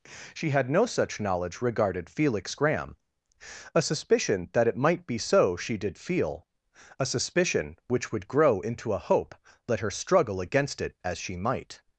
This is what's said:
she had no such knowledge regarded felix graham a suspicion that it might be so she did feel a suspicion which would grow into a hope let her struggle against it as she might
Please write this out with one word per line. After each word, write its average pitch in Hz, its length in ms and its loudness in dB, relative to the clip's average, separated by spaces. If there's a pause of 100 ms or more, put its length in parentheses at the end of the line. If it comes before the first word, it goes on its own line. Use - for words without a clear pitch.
(320)
she - 160 -2
had 135 180 2
no 180 200 4
such - 320 -2
knowledge 90 420 -2
regarded 104 480 0
felix 127 460 -2
graham 92 420 -2 (800)
a 165 80 4
suspicion 135 680 0
that 117 160 4
it 113 80 -2
might 170 300 0
be 117 120 -4
so 110 380 4
she 113 200 -4
did 98 220 -6
feel 98 480 -4 (520)
a 135 80 0
suspicion 117 720 0 (100)
which 123 240 0
would 107 160 -6
grow 131 320 4
into 113 340 -4
a 92 60 -2
hope - 380 0 (320)
let 113 100 2
her 104 120 -2
struggle 113 500 2
against 135 400 -2
it 78 240 -4
as 90 120 -2
she 92 200 -10
might 107 440 -4 (180)